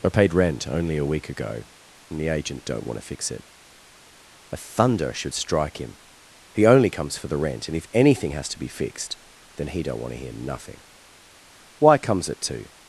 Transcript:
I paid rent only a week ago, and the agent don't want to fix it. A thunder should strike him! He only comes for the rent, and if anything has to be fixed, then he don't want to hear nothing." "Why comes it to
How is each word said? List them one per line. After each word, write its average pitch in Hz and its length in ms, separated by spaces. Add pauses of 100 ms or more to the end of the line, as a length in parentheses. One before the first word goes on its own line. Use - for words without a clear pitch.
I 95 60
paid 101 240
rent 85 340
only 82 300
a 71 80
week 76 240
ago, 57 320 (460)
and 78 120
the 78 80
agent 71 360
don't 55 220
want 57 140
to - 60
fix - 260
it. - 120 (1080)
A - 60
thunder 104 540
should - 220
strike - 480
him! 57 160 (580)
He 104 120
only 120 240
comes 76 280
for - 100
the 73 100
rent, 71 320
and 80 80
if 82 160
anything 123 400
has 73 200
to - 80
be 64 100
fixed, - 500 (380)
then 73 100
he 80 160
don't 62 180
want 60 140
to 58 60
hear 64 120
nothing." 62 480 (1000)
"Why 147 200
comes 92 320
it - 100
to - 280 (200)